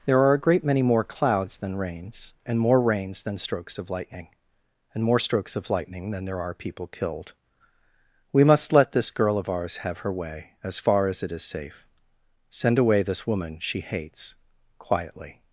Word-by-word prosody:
There 130 -2 +5
are 135 +1 +7
a 145 - +2
great 165 +4 +3
many 140 -2 +2
more 120 -3 +3
clouds 95 -2 -1
than 95 -2 -6
rains, 95 +2 -8
and 115 -2 -2
more 125 +3 +5
rains 100 -5 -1
than 100 -2 -6
strokes 85 -1 -3
of 100 -2 -10
lightning, 90 -2 -9 0.7
and 110 - -3
more 120 +2 +4
strokes - - 0
of - - -6
lightning 90 +2 -4
than 95 -3 -6
there 95 -1 -5
are 85 0 -7
people - - -10
killed. - - -7 1.0
We 140 0 +8
must 150 +1 +6
let 140 -4 +7
this 125 -3 +3
girl 105 -2 +1
of 100 -2 -4
ours 90 -2 -3
have - - -7
her 100 - -4
way, 80 -4 -10
as - - -1
far 100 -1 +3
as 95 - -1
it - - -5
is 85 - -2
safe. - - -4 0.6
Send 120 +2 +2
away 110 -5 +5
this 95 +2 -3
woman 85 -8 -4
she - - -3
hates, 80 0 -5 0.4
quietly. - - -5
100 Hz, 190 wpm, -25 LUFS, 90-120 Hz, 1.0 s, We